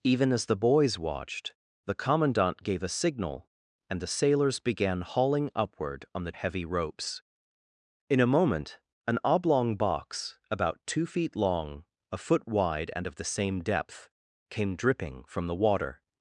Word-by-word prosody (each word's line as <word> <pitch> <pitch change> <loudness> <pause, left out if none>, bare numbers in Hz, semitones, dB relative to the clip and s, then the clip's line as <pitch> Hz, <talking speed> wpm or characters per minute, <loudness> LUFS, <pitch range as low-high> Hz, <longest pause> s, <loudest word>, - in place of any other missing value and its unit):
Even 130 +1 +4
as 115 -2 0
the 110 - +3
boys 120 +2 +5
watched, 80 -5 -6 0.3
the 100 - -2
commandant 130 - +2
gave 95 -3 -2
a 95 - -3
signal 100 - -2 0.4
and 90 - -3
the 90 - -7
sailors 145 - +3
began 95 -6 0
hauling 135 +8 +1
upward 90 -10 -4
on 90 - -4
the 85 - -6
heavy 90 +1 -4
ropes. 85 -2 -4 0.9
In 135 -2 +5
a 125 - +7
moment 130 - +2 0.3
an 115 0 +2
oblong 135 - +4
box, - - -2
about - - -1
two 160 +2 0
feet 165 -1 -3
long, 80 -7 -1 0.3
a - - -6
foot 165 -7 +1
wide 85 -7 0
and - - -4
of - - -7
the - - -8
same 95 -2 -1
depth, 85 - -3 0.4
came 100 -3 -2
dripping 85 - -1
from 85 - -5
the 85 - -3
water. 100 +1 +1
105 Hz, 160 wpm, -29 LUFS, 90-130 Hz, 0.9 s, a